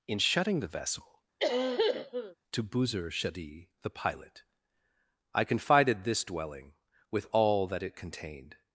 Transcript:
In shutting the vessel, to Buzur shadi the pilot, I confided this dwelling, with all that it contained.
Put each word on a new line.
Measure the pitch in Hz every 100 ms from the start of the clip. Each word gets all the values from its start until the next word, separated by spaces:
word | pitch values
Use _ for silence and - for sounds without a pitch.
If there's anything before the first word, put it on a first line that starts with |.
| -
In | 208
shutting | - 165 185 180
the | 90
vessel, | 73 - - - _ _ _ 302 247 254 247 440 - - 247 214 - _
to | -
Buzur | 107 123 127 107 82
shadi | - 101 85 78 78 90 _
the | -
pilot, | - 92 69 - - _ _ _ _ _ _ _ _ _
I | -
confided | - 117 - 143 135 104
this | 104 113
dwelling, | - 85 78 69 69 _ _ _ _
with | 107 -
all | 113 110 104 92
that | 92
it | 95 -
contained. | 90 - 80 73 65 - _